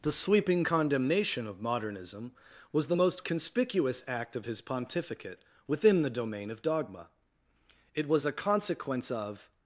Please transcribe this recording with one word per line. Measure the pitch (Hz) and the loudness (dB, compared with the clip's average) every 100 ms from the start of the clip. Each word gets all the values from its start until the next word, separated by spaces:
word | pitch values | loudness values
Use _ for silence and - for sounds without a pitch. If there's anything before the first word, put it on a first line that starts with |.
The | 151 | 0
sweeping | - - 208 185 180 | 0 4 4 6 2
condemnation | 156 165 151 139 131 185 208 - 110 | 4 2 2 2 2 2 0 -2 -6
of | 95 | -6
'Modernism' | 117 120 107 98 90 101 120 - - - - | -2 -2 -2 -8 -10 -10 -12 -14 -20 -20 -4
was | 147 135 | -2 0
the | |
most | 175 180 - | 2 2 0
conspicuous | - 165 - 240 247 196 135 123 - | -4 -2 0 0 0 2 0 -2 -4
act | 120 117 | -6 -4
of | 120 | -6
his | 113 110 | -6 -6
pontificate | - 127 120 175 - 113 98 92 _ _ | -4 -6 -2 -4 -4 -10 -10 -16 _ _
within | - 151 214 190 | -4 4 6 6
the | 143 | 2
domain | 120 113 104 101 | -2 -4 -6 -8
of | 113 | -4
dogma. | 156 160 120 92 82 _ _ _ _ _ _ _ _ | -2 -2 -4 -10 -18 _ _ _ _ _ _ _ _
It | - 147 | -6 0
was | 151 | 2
a | 143 | 2
consequence | - 202 202 - 170 - 127 - | -2 0 0 0 -4 -4 -4 -2
of | 117 104 101 - _ | -4 -6 -10 -18 _